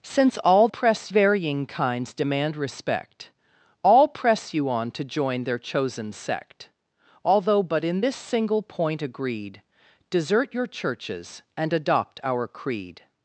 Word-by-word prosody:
Since 265 -3 +3
all 195 +6 +7
press 225 -3 +1
varying 190 -8 +3
kinds 125 -5 -3
demand 150 +1 -1
respect, 150 - -6 0.5
All 285 +3 +9
press 235 - 0
you 145 -4 0
on 115 -1 -2
to 150 - -6
join 130 -2 -3
their 120 -2 -1
chosen 120 -3 -4
sect, 95 - -8 0.6
Although 200 +3 +4
but 160 -3 -1
in 175 +5 -1
this 255 +4 0
single 215 -3 -1
point 155 -5 -3
agreed, 115 -7 -7 0.5
"Desert 200 - +1
your 250 +1 -2
churches 95 - -7
and 160 +1 -2
adopt 165 -3 0
our 125 -3 -2
creed." 100 - -8
155 Hz, 135 wpm, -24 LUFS, 125-205 Hz, 0.6 s, All